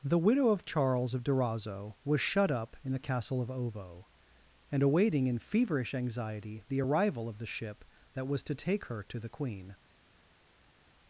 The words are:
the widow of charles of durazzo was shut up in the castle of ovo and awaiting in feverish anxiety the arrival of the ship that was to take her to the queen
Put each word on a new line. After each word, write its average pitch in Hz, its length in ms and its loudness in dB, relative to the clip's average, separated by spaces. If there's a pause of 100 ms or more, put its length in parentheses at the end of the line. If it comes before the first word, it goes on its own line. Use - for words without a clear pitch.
the 139 140 2
widow 240 300 4
of 208 180 2
charles 127 480 2
of 127 80 -2
durazzo 113 800 -2
was 143 160 2
shut 196 300 2
up 117 340 -2
in 135 80 -4
the 131 140 -4
castle 127 340 -2
of 120 120 -2
ovo 104 560 -6 (640)
and 139 100 2
awaiting 147 460 4
in 120 100 2
feverish 175 560 0
anxiety 110 760 -4
the 135 120 0
arrival 139 480 2
of 107 100 -8
the 117 60 -6
ship 110 400 -8 (300)
that 131 120 -4
was 139 180 0
to 147 100 -2
take 190 320 -2
her 110 160 -6
to - 180 -8
the 113 80 -8
queen 101 480 -8 (1300)